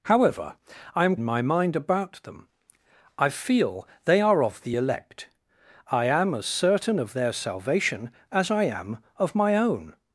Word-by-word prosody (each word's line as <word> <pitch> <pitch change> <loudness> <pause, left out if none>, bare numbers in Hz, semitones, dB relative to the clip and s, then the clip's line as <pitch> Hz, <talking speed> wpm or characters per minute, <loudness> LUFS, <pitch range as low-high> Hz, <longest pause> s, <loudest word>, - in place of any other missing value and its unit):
However, 230 +4 +3 0.4
I 170 - +4
am 185 0 +3
in 115 - -5
my 115 +1 -1
mind 170 +5 +1
about 185 +4 -2
them. - - -18 0.7
I - - +3
feel 250 -4 -1 0.2
they 175 +4 +5
are 210 -1 +5
of - - -4
the 120 0 -5
elect. 130 +2 -4 0.6
I 120 0 +1
am 185 +5 +2
as - - -6
certain 200 +3 +2
of - - -5
their 125 -3 -1
salvation 120 - -2 0.2
as 190 0 +1
I 210 -1 +2
am 110 - -5 0.2
of 190 0 -1
my 210 0 +3
own." 230 +2 -1
180 Hz, 165 wpm, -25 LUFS, 125-205 Hz, 0.7 s, they